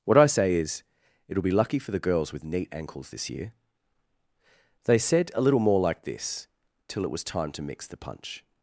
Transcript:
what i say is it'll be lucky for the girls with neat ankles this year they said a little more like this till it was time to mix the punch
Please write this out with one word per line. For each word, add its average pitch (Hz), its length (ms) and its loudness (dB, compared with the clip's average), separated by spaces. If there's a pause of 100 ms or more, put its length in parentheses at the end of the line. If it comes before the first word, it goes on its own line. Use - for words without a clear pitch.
what 113 140 6
i 147 80 10
say 98 300 2
is 80 280 -2 (440)
it'll 92 160 -2
be 95 160 2
lucky 117 180 0
for 131 140 -6
the 98 80 -2
girls 82 340 0
with 71 100 -2
neat 85 280 -4
ankles 73 400 -10
this - 200 -10
year 65 240 -8 (1300)
they 117 140 4
said 165 360 0
a - 60 -2
little 135 180 4
more 101 220 4
like 82 240 0
this - 420 -10 (400)
till 101 160 -6
it 82 80 -2
was 76 140 -8
time 80 280 -4
to 78 100 -10
mix 71 240 -10
the - 100 -16
punch - 480 -14 (180)